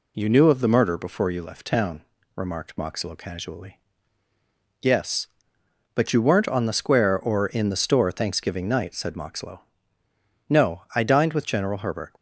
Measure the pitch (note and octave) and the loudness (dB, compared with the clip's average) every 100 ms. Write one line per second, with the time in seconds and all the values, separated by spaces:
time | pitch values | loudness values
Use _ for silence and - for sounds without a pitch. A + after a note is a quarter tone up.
0 | _ - G#2+ B2 D#3+ C3 A#2+ A#2+ G2+ E2+ | _ -4 4 6 6 4 4 4 4 -2
1 | F2+ - F#2+ F2 E2 - - A#2+ G2 D#2+ | -8 -4 -2 -2 -8 -14 -2 0 0 -6
2 | _ _ _ - F2+ E2 - - D#2+ - | _ _ _ -8 -6 -6 -8 -8 -8 -8
3 | E2 E2 F#2+ E2+ - E2+ F#2+ _ _ _ | -12 -12 -12 -12 -12 -12 -16 _ _ _
4 | _ _ _ _ _ _ _ _ C3 A#2 | _ _ _ _ _ _ _ _ 0 2
5 | - - - _ _ _ _ _ _ - | 0 -10 -10 _ _ _ _ _ _ -4
6 | A2 A#2+ A#2+ F#3 G#3+ C3 A2+ G#2+ - C3 | 0 2 4 4 2 0 0 -2 2 2
7 | G2+ F#2+ A#2 G#2 G2+ A#2 G#2 F#2+ - C3+ | 4 0 0 -2 -2 -2 -2 -2 0 2
8 | F#2 - G#2+ - - F#2 F#2 B2+ F2+ - | 2 0 -4 -2 -4 -4 -2 -4 -4 -8
9 | F2 E2+ D2+ - F2+ F#2+ _ _ _ _ | -8 -8 -10 -12 -14 -16 _ _ _ _
10 | _ _ _ _ _ D3+ G#2+ E2 _ A#2 | _ _ _ _ _ 2 2 -2 _ -4
11 | A2+ C3+ D#3+ D#3 - A2 G2 G2+ G2+ E2 | 2 2 2 -2 -4 -4 -2 -4 -6 -8
12 | D#2 _ | -12 _